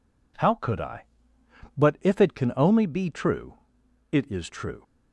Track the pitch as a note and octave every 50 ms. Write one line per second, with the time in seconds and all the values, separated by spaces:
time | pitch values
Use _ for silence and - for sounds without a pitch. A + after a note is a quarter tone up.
0 | _ _ _ _ _ _ _ - D3+ F#3+ A3+ - - - G#2+ E2 D2+ C2 A1+ -
1 | - _ _ _ _ _ _ _ _ _ _ - - - _ C#3 C#3+ D3+ D3 -
2 | - F#3+ G3 - G#3 E3+ _ - C3 B2 - C3 C#3 F3+ A3 A3+ A3 E3+ B2+ F#3+
3 | F#3+ E3 - - - E3+ F2+ A#1+ A#1 - - _ _ _ _ _ _ _ _ _
4 | _ _ - C#3+ - - G2+ F2+ D#2+ - - - - - - - _ _ _ _
5 | _ _